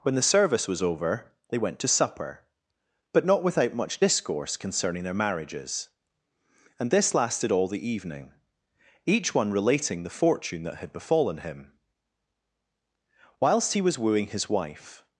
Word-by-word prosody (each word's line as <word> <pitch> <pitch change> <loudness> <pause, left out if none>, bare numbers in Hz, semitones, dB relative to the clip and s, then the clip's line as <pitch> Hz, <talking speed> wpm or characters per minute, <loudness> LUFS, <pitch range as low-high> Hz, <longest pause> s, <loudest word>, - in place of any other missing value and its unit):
When 135 -1 0
the 130 - +1
service 200 +8 +5
was 95 -1 -3
over 85 -4 -2 0.2
they - - -2
went - - -3
to - - -3
supper, - - +1 0.7
but - - +4
not 195 0 +4
without 170 -9 +1
much 120 - -5
discourse 75 - +1
concerning 90 +1 -3
their 90 0 -5
marriages; 100 -8 -4 0.9
and 120 - -3
this 200 0 +4
lasted 120 -1 +1
all 95 0 +2
the 100 +2 -6
evening, 85 - -7 0.7
each 215 +7 +2
one 105 - +2
relating 100 -1 +1
the 85 - -10
fortune 125 - 0
that 85 - -8
had - - -13
befallen - - 0
him 70 0 -13 1.7
whilst 225 0 +3
he 205 - +1
was 180 -7 +1
wooing 105 -2 +1
his 100 -1 -4
wife. 90 -8 -5
105 Hz, 150 wpm, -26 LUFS, -, 1.7 s, service